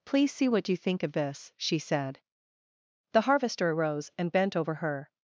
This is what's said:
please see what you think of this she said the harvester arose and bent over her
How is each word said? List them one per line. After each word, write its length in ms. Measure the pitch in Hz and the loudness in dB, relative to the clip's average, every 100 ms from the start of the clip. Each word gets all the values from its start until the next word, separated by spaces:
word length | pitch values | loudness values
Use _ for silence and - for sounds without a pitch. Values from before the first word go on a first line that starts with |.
please 260 | - 277 285 | 0 2 2
see 180 | - 262 | 2 2
what 200 | 220 - | 2 2
you 80 | 180 | -2
think 260 | - 185 | 0 -2
of 100 | 156 | -2
this 400 | 156 143 143 - _ | -2 -4 -6 -18 _
she 220 | - 160 | -2 -2
said 420 | - 151 135 135 _ _ _ _ _ _ _ _ _ | 0 -2 -2 -10 _ _ _ _ _ _ _ _ _
the 100 | 220 | 2
harvester 500 | 226 277 240 - 175 | 4 2 0 0 0
arose 400 | 160 156 147 - - | 2 0 -2 -6 -6
and 140 | 175 | 0
bent 240 | 185 196 180 | 2 2 0
over 200 | 160 156 | -2 -4
her 340 | 160 139 147 _ | -4 -4 -10 _